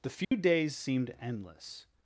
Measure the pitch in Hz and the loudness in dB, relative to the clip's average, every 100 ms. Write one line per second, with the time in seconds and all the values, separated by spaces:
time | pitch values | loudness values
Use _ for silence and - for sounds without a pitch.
0 | - - 185 226 180 165 156 135 - 131 | -8 -6 -2 4 4 4 2 -2 0 2
1 | 120 - 120 113 90 78 - - - _ | 0 -4 -6 -6 -8 -14 -16 -16 -20 _